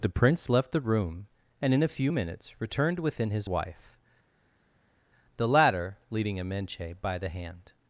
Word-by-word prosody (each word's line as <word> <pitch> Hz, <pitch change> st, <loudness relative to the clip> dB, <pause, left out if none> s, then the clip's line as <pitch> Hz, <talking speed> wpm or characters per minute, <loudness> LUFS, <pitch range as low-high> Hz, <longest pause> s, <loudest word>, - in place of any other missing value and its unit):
The -, -, +1 dB
prince 125 Hz, -, +3 dB
left 125 Hz, +1 st, +3 dB
the 160 Hz, -, +1 dB
room, 100 Hz, -, -1 dB, 0.3 s
and 135 Hz, -2 st, +4 dB
in 140 Hz, -, +4 dB
a 160 Hz, -, 0 dB
few 135 Hz, +1 st, +1 dB
minutes 95 Hz, -, -5 dB
returned 145 Hz, +10 st, 0 dB
within 120 Hz, -9 st, -2 dB
his 105 Hz, -2 st, -3 dB
wife, 90 Hz, -2 st, -6 dB, 1.4 s
the 115 Hz, -, 0 dB
latter 100 Hz, -, +5 dB
leading 105 Hz, -3 st, -2 dB
Amenche 90 Hz, -2 st, -6 dB
by 95 Hz, -3 st, -2 dB
the 95 Hz, 0 st, -5 dB
hand. 90 Hz, +1 st, -12 dB
105 Hz, 160 wpm, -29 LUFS, 90-135 Hz, 1.4 s, latter